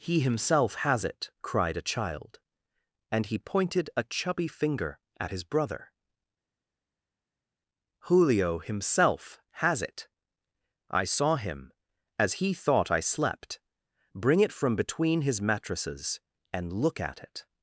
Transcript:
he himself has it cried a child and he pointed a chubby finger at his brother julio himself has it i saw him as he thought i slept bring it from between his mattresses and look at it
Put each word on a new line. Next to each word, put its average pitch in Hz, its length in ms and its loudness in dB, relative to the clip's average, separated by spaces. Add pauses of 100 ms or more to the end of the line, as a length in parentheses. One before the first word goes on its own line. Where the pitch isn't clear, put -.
he 170 200 2
himself 127 520 2 (140)
has 120 160 2
it - 260 -6 (120)
cried 85 340 0
a 82 60 -4
child 80 580 -6 (720)
and 110 140 0
he 110 120 -2
pointed 180 600 0
a 117 60 0
chubby 175 440 -4
finger 135 500 -2 (220)
at 104 120 -4
his 90 140 -6
brother 139 480 -4 (2250)
julio 107 500 6
himself 107 800 -2 (220)
has 160 200 0
it - 280 -10 (800)
i 92 160 0
saw 147 320 2
him 73 340 -8 (480)
as 107 240 0
he 190 80 0
thought 127 400 2
i 82 80 2
slept - 600 -4 (520)
bring 131 280 4
it 208 100 2
from 120 240 0
between 160 460 0
his 131 180 -2
mattresses 101 800 -4 (320)
and 87 220 -4
look 131 260 -2
at 71 200 -6
it - 260 -16 (160)